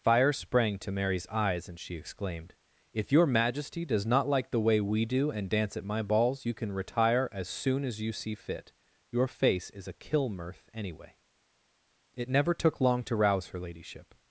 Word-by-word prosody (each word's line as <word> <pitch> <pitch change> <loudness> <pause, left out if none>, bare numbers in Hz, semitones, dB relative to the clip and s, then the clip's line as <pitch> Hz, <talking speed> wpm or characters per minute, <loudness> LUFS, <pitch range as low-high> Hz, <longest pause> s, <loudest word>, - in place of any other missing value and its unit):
Fire 125 +5 +5
sprang 115 -7 +1
to 100 - -6
Mary's 95 -2 -1
eyes 100 -5 -1
and 85 -1 -13
she 85 - -8
exclaimed: 85 +1 -8 0.4
"If 110 +1 -4
your 165 +4 +7
majesty 135 +7 0
does 110 -9 0
not 125 +6 +3
like 135 -3 +1
the 120 - +1
way 110 -1 +4
we 105 +2 +1
do 130 +5 +1
and 105 -7 -4
dance 105 +1 0
at - - -5
my 105 +2 -2
balls 115 +6 +2
you 120 -1 -2
can 110 -2 -5
retire 115 +6 +2
as 95 -3 -6
soon 135 +6 -1
as 115 -4 -5
you 110 +1 -2
see 110 0 -5
fit. 105 - -9 0.4
Your 125 +2 +2
face 90 -7 +1
is 100 -3 -14
a - - -8
kill 150 -3 -1
mirth 90 -4 -10
anyway." 100 -8 -9 1.0
It 120 0 -6
never 145 +6 +3
took 160 -4 +1
long 125 -1 +4
to 115 - -2
rouse 100 -4 +3
her 90 - -8
ladyship. 85 -2 -12
110 Hz, 195 wpm, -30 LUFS, 100-125 Hz, 1.0 s, your